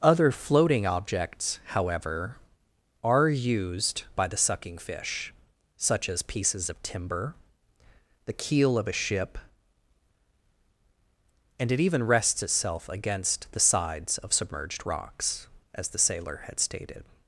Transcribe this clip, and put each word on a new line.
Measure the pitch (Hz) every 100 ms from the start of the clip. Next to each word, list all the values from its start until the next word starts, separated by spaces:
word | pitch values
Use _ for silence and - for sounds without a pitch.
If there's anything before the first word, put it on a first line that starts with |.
Other | 156 165 151
floating | - - 147 165 127 98
objects, | 87 98 92 85 - - -
however, | - 104 90 85 78 80 98 - - _ _ _ _ _
are | 113 131 156
used | 143 123 113 92 90 - - -
by | - 92
the | 101
sucking | - 95 -
fish, | - - 82 - - - - _ _ _
such | _ - 113 -
as | 87
pieces | - 107 95 101 87
of | 82
timber, | - 95 90 87 127 - - _ _ _ - _ _ _ -
the |
keel | - - 147 135 120
of | 110
a |
ship; | - - 98 92 - - _ _ _ _ _ _ _ _ _ _ _ _ _ _ _ _ _ _ _ _ -
and | 123
it | 127
even | 185 156
rests | 117 117 - -
itself | 101 - 95 85 -
against | 95 107 98 92 - -
the | 110
sides | - 95 82 80 - -
of | 107
submerged | - - 76 78 -
rocks, | 87 80 - - - - - - _
as | - 92
the | 107
sailor | - 87 85 73 -
had | -
stated. | - - - - - _